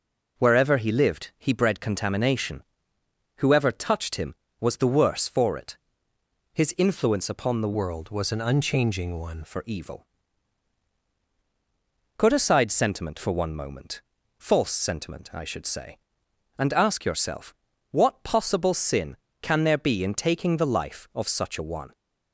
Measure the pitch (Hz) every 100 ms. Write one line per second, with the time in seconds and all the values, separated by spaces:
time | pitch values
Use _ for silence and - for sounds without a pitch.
0 | _ _ _ _ 123 120 135 139 110 117
1 | 127 80 - _ - 120 117 101 - 98
2 | 104 98 123 131 - 67 _ _ _ _
3 | _ _ _ _ 135 147 135 - - 214
4 | - - 76 - _ _ 113 - 127 139
5 | 123 - - - 117 71 - - _ _
6 | _ _ _ _ _ - 156 - 190 -
7 | 123 101 - 104 131 117 107 104 92 82
8 | - 101 98 110 113 143 - 135 117 92
9 | 87 85 82 82 78 92 - 98 - -
10 | _ _ _ _ _ _ _ _ _ _
11 | _ _ _ _ _ _ _ _ _ _
12 | _ - 220 285 - 156 117 - 110 95
13 | 80 76 - 87 82 76 69 67 - -
14 | _ _ _ _ - 190 101 - - 80
15 | - 73 - 85 78 - - - 64 -
16 | _ _ _ _ _ - 135 143 208 -
17 | - 80 - 76 - _ _ _ _ 143
18 | 247 - - 226 - 190 185 175 - 113
19 | 76 - _ _ - 156 156 151 147 104
20 | 95 101 165 170 175 165 151 104 71 -
21 | - - 110 - 104 - 80 82 67 _
22 | _ _ _